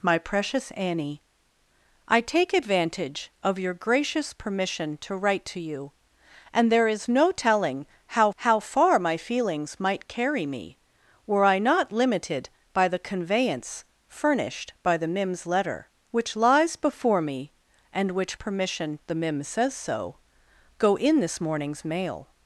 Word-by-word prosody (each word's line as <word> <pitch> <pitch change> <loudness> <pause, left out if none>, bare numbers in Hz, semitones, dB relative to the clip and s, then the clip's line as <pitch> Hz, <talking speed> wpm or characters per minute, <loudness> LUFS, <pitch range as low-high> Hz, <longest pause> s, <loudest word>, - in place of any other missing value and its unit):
"My 170 -2 +5
Precious 205 +9 -2
Annie: 165 -7 -4 0.9
I 230 +1 +6
take 345 - +1
advantage 180 - 0
of 195 0 0
your 180 -1 -3
gracious 285 - 0
permission 185 -7 -4
to 195 +6 -8
write 195 0 0
to 185 - -8
you, 145 -4 -9 0.6
and 230 -1 +4
there 230 0 +6
is 215 +1 -2
no 280 +9 +5
telling 210 - +1 0.2
how 220 -2 +4
how 225 -3 +4
far 310 - +4
my 165 -2 0
feelings 170 - -3
might 190 0 -1
carry 245 - -1
me 135 -5 -9 0.5
were 200 -1 +3
I 195 -1 +7
not 280 - +3
limited 215 - -1 0.2
by 185 -1 +5
the 180 0 -2
conveyance 200 +7 -2 0.2
furnished 295 -6 -2
by 175 -2 +3
the 165 - -3
Mim's 180 0 -3
letter, 185 +3 -2 0.2
which 235 -2 -2
lies 285 +8 +5
before 245 - +1
me, 140 -1 -6 0.4
and 195 0 -1
which 185 0 -3
permission, 185 -7 -4
the 170 - -4
Mim 160 -3 -3
says 245 - -1
so, - - -6 0.6
go 205 -2 +5
in 290 +7 +4
this 165 - -3
morning's 150 -3 -4
mail. 170 +2 -5
195 Hz, 145 wpm, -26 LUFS, 165-235 Hz, 0.9 s, I